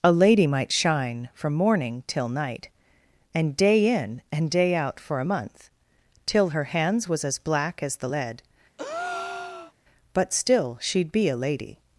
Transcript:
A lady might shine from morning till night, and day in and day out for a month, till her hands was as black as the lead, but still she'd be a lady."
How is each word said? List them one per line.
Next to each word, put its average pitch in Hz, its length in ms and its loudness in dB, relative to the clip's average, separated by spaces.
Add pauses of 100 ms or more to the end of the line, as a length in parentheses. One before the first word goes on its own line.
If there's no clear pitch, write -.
A 175 80 8
lady 190 360 6
might 139 240 0
shine 123 600 -2
from 147 220 -4
morning 151 540 0
till 127 200 -2
night, 127 420 -6 (680)
and 160 200 0
day 208 320 4
in 131 440 -2
and 156 180 -2
day 180 240 2
out 151 260 -2
for 143 200 -6
a 135 100 -2
month, 170 400 -6 (560)
till 202 260 2
her 147 220 -4
hands 180 340 0
was 170 160 -2
as 139 160 -4
black 156 440 -2
as 143 140 -4
the 131 120 -6
lead, 127 380 -6 (1700)
but - 200 -2
still 156 480 0
she'd 180 320 -2
be 214 160 2
a 131 80 0
lady." 123 480 -6 (140)